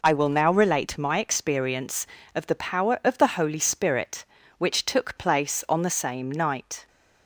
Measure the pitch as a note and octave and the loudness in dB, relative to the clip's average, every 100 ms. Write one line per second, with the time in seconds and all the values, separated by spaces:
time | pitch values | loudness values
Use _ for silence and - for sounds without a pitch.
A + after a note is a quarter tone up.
0 | D#3+ D3 D3 D3 D#3 F#3+ G#3+ D3 - - | 4 4 4 4 4 6 4 2 -2 -4
1 | C#3+ E3+ - - - C3+ C3 B2+ C3 - | -2 -2 -2 -2 0 -2 -2 -4 -6 -8
2 | - - - D#3+ - D#3+ - F3+ G3+ B3 | -10 -16 -8 -8 -4 -4 -2 -2 0 2
3 | B3 - C4+ - D3+ D#3 - - F#3 B2 | 0 4 2 2 -2 0 -2 0 0 0
4 | - - - _ - _ F3 - - - | -2 -12 -16 _ -20 _ -2 -2 0 -2
5 | - - F3+ C#3+ C#3+ - - D#3+ F3 - | -2 -4 0 0 0 -6 -2 0 0 -2
6 | C3+ B2+ C3 D3 D#3+ C3 - - - _ | -4 -6 -6 -2 -2 -4 -10 -16 -16 _
7 | _ _ | _ _